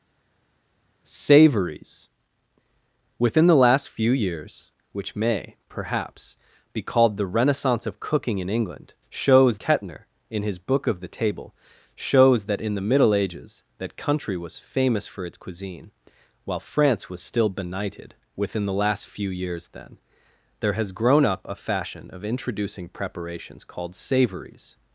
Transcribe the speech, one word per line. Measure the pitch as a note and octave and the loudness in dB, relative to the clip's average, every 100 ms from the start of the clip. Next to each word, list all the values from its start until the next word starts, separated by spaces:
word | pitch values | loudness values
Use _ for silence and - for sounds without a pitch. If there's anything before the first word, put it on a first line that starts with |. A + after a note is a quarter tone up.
| _ _ _ _ _ _ _ _ _ _ - | _ _ _ _ _ _ _ _ _ _ -16
Savories. | - - C#3+ D#3 A#2 F2 D2+ - - - _ _ _ _ _ _ _ _ _ _ _ | -10 6 8 8 4 -2 -6 -16 -18 -20 _ _ _ _ _ _ _ _ _ _ _
Within | A#2+ D#3 | 2 6
the | E3+ | 6
last | D3+ B2 B2+ - | 8 6 4 0
few | - A2+ | -2 0
years, | C3 F#2+ E2 D2+ - - _ _ | 2 0 -4 -10 -16 -20 _ _
which | G2+ - | -10 -8
may, | G2+ A2+ G2+ - _ _ | -2 -2 -2 -6 _ _
perhaps, | - F#2 A2+ - - - - _ _ _ | -10 -4 -4 -6 -12 -20 -20 _ _ _
be | A2 | -8
called | - A#2+ A#2 G#2 | -2 4 4 2
the | F#2+ | -2
renaissance | G#2 C3+ C#3 C3+ A#2 | 2 2 2 0 0
of | A2 - | -4 -8
cooking | - D3 - G2 | -4 -2 0 -4
in | F2+ | -2
England, | A2+ G2 D2 - _ _ | -2 -2 -6 -18 _ _
shows | - - C3 C3 | -4 4 6 6
Kettner, | A2 - D3+ F#2+ - _ _ _ | 2 0 0 -2 -14 _ _ _
in | G#2+ | -4
his | G#2 F2+ | -4 -6
"Book | - C#3 C3 | -2 0 0
of | F2+ | -4
the | F2 | -8
Table," | - A2+ D#2+ C2+ _ _ _ _ | -4 -2 -2 -12 _ _ _ _
shows | - - C3+ C3 B2 | -14 2 6 8 6
that | G2+ G2+ | 0 -4
in | A2 | -2
the | G2+ G2+ | -2 0
Middle | C#3 A#2 | 4 4
Ages | G2+ G2 E2+ C2+ - _ _ | 4 0 -4 -14 -20 _ _
that | F#2 - | -10 -6
country | - D3 - F#2 | -4 -2 -2 -6
was | E2+ - | -8 -12
famous | _ C3+ C3 A2 - | _ -2 0 0 -4
for | - | -10
its | F2 - | -10 -10
cuisine, | - E2+ G2 E2+ G#2 _ _ _ _ _ | -14 -10 -10 -12 -16 _ _ _ _ _
while | - F2 | -6 -6
France | - - D3 A2 - | -4 2 2 2 -4
was | F2+ | -10
still | - A#2+ G#2+ | -4 0 0
benighted | F#2+ F2+ F#2 F2+ - - - _ - | 0 -6 -4 -6 -8 -20 -20 _ -6
within | G2 G#2+ G2 | -4 -2 -2
the | G2 | 0
last | G#2 G2+ - | 0 -2 -8
few | - G2 | -6 -4
years, | F2+ F2+ E2+ - | -4 -4 -6 -10
then, | - B1+ - _ _ _ _ _ _ | -16 -16 -20 _ _ _ _ _ _
there | G#2 | -2
has | G2 G2+ | 0 -4
grown | F#2 A#2 D3 | 0 2 4
up | B2 F#2 - | 2 0 -6
a | G2+ | -10
fashion | - G2 F2+ F2 - | -4 -4 -4 -12 -14
of | F2+ G#2 | -10 -6
introducing | B2 - G2+ G#2 - F2 | -4 -4 -4 -6 -6 -12
preparations | - F#2+ - E2+ F2 - - | -8 -8 -6 -8 -10 -12 -18
called | - - F2 F2 | -14 -10 -10 -10
savories. | - C3 A#2+ F2+ - - - - _ | -2 2 2 -2 -14 -18 -20 -20 _